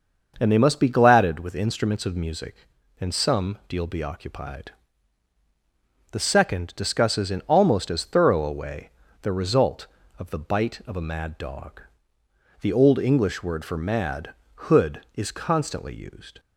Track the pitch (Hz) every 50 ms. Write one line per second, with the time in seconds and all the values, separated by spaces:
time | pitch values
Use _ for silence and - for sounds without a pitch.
0 | _ _ _ _ _ _ _ - 120 107 107 107 123 147 - - 143 127 123 127
1 | 120 120 120 117 101 85 80 - 85 90 - 78 104 113 - - - 107 104 101
2 | - 101 90 90 82 82 78 - - - _ _ _ _ _ _ _ _ _ _
3 | - 92 - - - - 135 104 92 95 101 - _ _ - 87 85 82 - 82
4 | 76 71 87 - - 80 - - 73 69 71 - - - _ _ _ _ _ _
5 | _ _ _ _ _ _ _ _ _ _ _ _ _ _ _ _ _ _ _ _
6 | _ _ - 104 - - - 202 185 - 104 87 87 - - - 101 - - -
7 | 117 113 - 110 101 92 98 90 - - 147 185 208 170 113 - - - 87 80
8 | - _ - 175 175 143 98 80 76 73 73 71 76 71 71 - - _ _ _
9 | _ _ _ _ - 107 92 92 92 92 107 135 120 82 67 - - _ _ _
10 | _ _ _ - 95 - - 82 73 _ 101 104 113 117 - - - - 98 90
11 | 82 78 80 80 80 80 80 _ - 67 69 - - - _ - - _ _ _
12 | _ _ _ _ _ _ _ _ _ _ _ _ - 104 87 120 135 143 135 -
13 | 92 123 143 139 107 90 - - - 87 82 80 80 - 90 82 82 95 113 113
14 | 95 76 67 73 82 - - _ _ _ _ - - - 165 135 90 78 73 -
15 | - _ _ - 104 - - - - - 165 160 143 - - - - 67 58 55
16 | 50 - - - - - _ - _ _ _